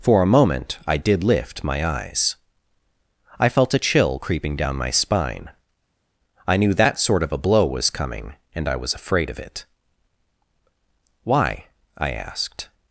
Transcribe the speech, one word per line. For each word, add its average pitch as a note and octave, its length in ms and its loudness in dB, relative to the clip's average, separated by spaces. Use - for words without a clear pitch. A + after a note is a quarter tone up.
For G#2 220 4
a - 20 4
moment F#2+ 600 2
I D2+ 100 2
did F2+ 260 2
lift G2+ 400 0
my D2 220 -2
eyes. E2+ 500 -4
I A#2+ 100 4
felt C3 260 2
a C3 40 2
chill D2+ 380 2
creeping D2+ 380 -4
down C#2 200 -4
my B1+ 140 -4
spine. B1+ 640 -2
I F#2 80 2
knew G2+ 180 4
that C3 260 2
sort F#2 220 2
of D#2 120 -2
a D2 40 -4
blow F#2+ 280 4
was C2 240 -4
coming, A1+ 460 -8
and D#2 120 -4
I C2 100 -2
was B1 160 -8
afraid E2+ 360 -2
of - 100 -10
it. - 260 -14
"Why?" A2+ 420 0
I C#2+ 140 -2
asked. - 580 -10